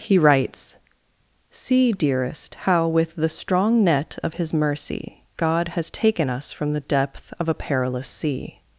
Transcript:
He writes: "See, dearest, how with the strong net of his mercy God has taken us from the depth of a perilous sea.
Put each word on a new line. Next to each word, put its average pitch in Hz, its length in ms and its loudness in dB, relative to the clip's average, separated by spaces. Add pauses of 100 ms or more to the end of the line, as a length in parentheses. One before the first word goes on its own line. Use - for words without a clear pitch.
He 190 160 4
writes: 143 600 2 (720)
"See, 254 400 2
dearest, 139 640 -2
how 170 320 2
with 165 280 0
the 160 140 0
strong 208 540 2
net 147 400 2
of 160 100 -4
his 165 200 -4
mercy - 720 -2 (140)
God 165 320 0
has 165 220 -4
taken 196 400 0
us 127 240 -6
from 147 180 -4
the 147 80 -2
depth - 580 -2
of 160 120 -2
a 160 40 0
perilous 127 540 -2
sea. - 520 -6 (180)